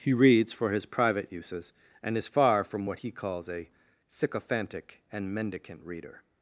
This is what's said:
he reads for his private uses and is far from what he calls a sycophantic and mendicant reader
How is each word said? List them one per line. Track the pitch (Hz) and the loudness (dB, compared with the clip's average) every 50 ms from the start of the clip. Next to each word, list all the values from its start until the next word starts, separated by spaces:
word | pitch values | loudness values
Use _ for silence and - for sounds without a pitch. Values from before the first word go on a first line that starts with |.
he | - 143 131 | 2 2 4
reads | 117 131 135 120 110 113 - | 8 8 8 8 8 4 0
for | - - 117 104 | -2 -4 -2 0
his | 101 104 - | 0 -2 -4
private | _ - - 120 113 101 101 95 - | _ 0 0 2 2 2 -2 -4 -6
uses | 92 85 82 - 90 87 - - _ _ _ _ _ _ | -12 -14 -12 -10 -10 -10 -12 -14 _ _ _ _ _ _
and | - 117 113 | -6 -4 -4
is | 113 107 | -4 -4
far | - - 143 139 127 110 101 95 | -2 2 4 4 6 4 2 0
from | - - 101 98 | -2 -6 -6 -6
what | 101 92 | -6 -8
he | - - 117 | -8 -10 -12
calls | - - - 98 90 87 85 - | -10 -8 -8 -6 -6 -6 -8 -8
a | 87 85 85 _ _ _ _ _ _ _ _ | -10 -10 -10 _ _ _ _ _ _ _ _
sycophantic | _ - - 156 - - 110 - - 127 113 101 - - 87 - - - _ _ _ | _ -6 -6 -6 -4 -4 -8 -6 -4 -4 -4 -4 -6 -10 -14 -14 -16 -20 _ _ _
and | - 104 98 95 98 | -10 -8 -8 -6 -6
mendicant | 107 110 104 90 85 - - - - - | -6 -6 -6 -8 -10 -12 -16 -20 -18 -14
reader | 85 87 82 78 69 - - _ _ _ _ | -12 -12 -12 -12 -16 -18 -20 _ _ _ _